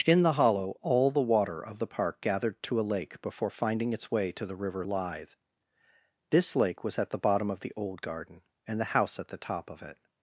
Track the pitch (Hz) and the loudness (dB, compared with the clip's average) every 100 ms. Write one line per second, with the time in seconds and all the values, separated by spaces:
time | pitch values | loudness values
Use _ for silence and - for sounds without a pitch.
0 | - 175 170 143 127 98 95 - 180 123 | 6 6 6 6 4 4 -2 -6 2 4
1 | 135 143 120 113 98 80 - 110 110 - | 4 2 4 4 2 -4 -10 -6 -6 -2
2 | 90 - 113 98 113 - - 117 107 101 | -4 -2 -2 0 -2 -4 -4 -2 0 -2
3 | 80 - 101 - 104 - 113 110 117 113 | -4 -8 -10 -4 -4 -2 -2 0 -2 -4
4 | - 113 92 - 98 95 98 95 95 95 | -2 0 -2 -4 -8 -6 -6 -4 -4 -2
5 | 92 80 78 _ _ _ _ _ _ _ | -4 -8 -12 _ _ _ _ _ _ _
6 | _ _ _ 160 - - 98 87 110 107 | _ _ _ 4 4 2 2 0 -4 -2
7 | 101 98 110 101 104 95 - - 101 92 | -4 0 2 2 0 -4 -8 -6 -8 -6
8 | - 80 80 82 _ _ - 110 110 131 | -8 -8 -10 -18 _ _ -8 -4 0 2
9 | 101 - 90 92 - 92 - 80 76 71 | 0 -2 -8 -10 -6 -6 -8 -16 -16 -18
10 | _ _ | _ _